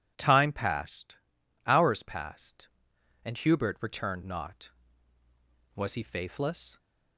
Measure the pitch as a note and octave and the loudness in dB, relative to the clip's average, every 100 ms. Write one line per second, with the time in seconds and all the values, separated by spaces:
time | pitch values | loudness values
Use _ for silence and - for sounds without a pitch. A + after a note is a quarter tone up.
0 | _ - - C3+ D3 - G#2 D2 D#2+ - | _ -2 6 6 6 0 -2 -2 -4 -8
1 | - - _ _ _ _ - C#3 E3 G#2+ | -8 -20 _ _ _ _ 4 6 6 2
2 | - F2 D2 - - - - _ _ _ | -6 -10 -10 -10 -14 -14 -20 _ _ _
3 | _ _ A#2+ A#2+ D#3 D#3+ A2+ - A2 - | _ _ -10 -2 2 4 2 -2 -8 -4
4 | G#2 F#2 F#2 F2+ D2 - - _ _ _ | -6 -6 -6 -6 -8 -12 -20 _ _ _
5 | _ _ _ _ _ _ _ - G2 - | _ _ _ _ _ _ _ -6 -4 -4
6 | A2 F2+ F2+ - C#3+ F3 - - _ _ | -6 -6 -6 -4 -4 -4 -8 -10 _ _
7 | _ | _